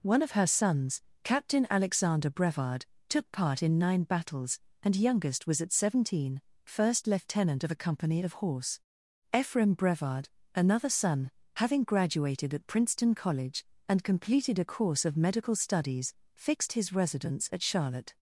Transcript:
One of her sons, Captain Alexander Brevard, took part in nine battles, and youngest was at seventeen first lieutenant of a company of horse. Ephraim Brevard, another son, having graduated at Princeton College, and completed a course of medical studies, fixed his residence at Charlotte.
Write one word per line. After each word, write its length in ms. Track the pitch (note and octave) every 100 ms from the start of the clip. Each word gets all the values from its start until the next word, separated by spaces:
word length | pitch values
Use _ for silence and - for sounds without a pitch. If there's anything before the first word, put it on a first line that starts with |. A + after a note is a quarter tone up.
One 200 | G3 B3
of 80 | D#4
her 160 | G#3 F3+
sons, 560 | - G#3 D3 C3+ - - -
Captain 440 | - C4 - C#4 B3
Alexander 640 | G3 F#3+ - F3+ D#3+ D3
Brevard, 560 | C#3 F3 D3 C3 B2+ - - _
took 240 | D4+ -
part 300 | - E3 C#3
in 160 | D#3+ E3
nine 240 | F3 F#3
battles, 580 | E3 F3 - C#3 B2+ - - _
and 140 | G3+
youngest 500 | F#3+ A#3 A#3 D3+ C3
was 160 | - D3+
at 100 | E3
seventeen 720 | - G#3 B3+ A3+ E3+ C3+ C3+ - -
first 400 | - - G#3+ A#3+
lieutenant 580 | - G3 - G#3 F3+ C#3
of 60 | D#3+
a 60 |
company 480 | D#3+ F3+ D3+ D#3+ E3
of 100 | F3+
horse. 460 | - F#3+ C3 C3 - _ _ _ _ _
Ephraim 400 | A#3+ C4+ B3+ G#3
Brevard, 540 | F3+ F#3 E3 C#3+ C3 C3+ - -
another 340 | - F3+ A3+ C#4
son, 400 | - F#3+ C#3+ C3+ - -
having 280 | - A#3 C#4
graduated 680 | A#3 G3+ F3 D#3+ C#3+ C3+ C#3+
at 120 | D3
Princeton 480 | - A3 A#3 - A#3
College, 540 | G#3+ F#3+ C3+ C3 - - - -
and 160 | F#3+
completed 540 | - F#3 - C4+ C4+ F#3+
a 80 |
course 420 | E3 - G#3 C#3+
of 120 | E3 D3+
medical 380 | E3+ A3+ -
studies, 580 | A3 - F3+ C#3 B2+ B2+ - _
fixed 380 | _ - - -
his 200 | A#3 F#3
residence 560 | F#3 F3+ C3+ E3 C3+ -
at 120 | F#3
Charlotte. 540 | - F#3 C#3 B2+ - _ _